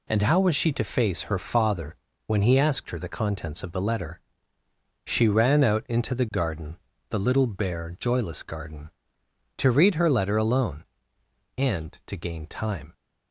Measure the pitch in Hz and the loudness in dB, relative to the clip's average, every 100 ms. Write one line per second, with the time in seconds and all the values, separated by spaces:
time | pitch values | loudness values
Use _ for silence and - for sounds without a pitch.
0 | _ 110 104 170 190 151 151 143 - - | _ 0 2 2 2 2 0 -2 -2 0
1 | 110 87 - 98 - 120 110 95 76 - | 0 -2 -4 -4 0 2 2 0 -6 -12
2 | _ _ - 107 104 131 151 139 - 80 | _ _ -2 2 4 4 4 -2 -6 -8
3 | - - 107 101 90 87 90 92 101 113 | -8 -2 -2 -2 -4 -6 -4 -2 -2 -2
4 | 80 80 _ _ _ _ _ _ _ _ | -6 -10 _ _ _ _ _ _ _ _
5 | - - 113 104 120 147 123 107 - 117 | -4 2 4 4 4 4 4 2 0 -2
6 | - 120 117 98 82 78 78 80 _ _ | 0 -2 0 0 -2 -2 -8 -10 _ _
7 | _ 107 107 139 127 95 95 85 82 85 | _ -2 2 2 2 0 -2 -2 -6 -4
8 | 120 127 98 80 - 78 76 76 76 _ | 0 0 -2 -6 -8 -8 -8 -10 -12 _
9 | _ _ _ _ _ - 131 123 190 160 | _ _ _ _ _ 0 2 4 4 4
10 | 170 117 95 107 110 127 110 73 - _ | 2 2 2 0 2 2 0 -4 -14 _
11 | _ _ _ _ _ - 135 87 80 - | _ _ _ _ _ -4 -2 -2 -6 -12
12 | - 82 87 82 78 - 110 92 76 _ | -12 -8 -6 -6 -10 -6 -4 -4 -8 _
13 | _ _ _ | _ _ _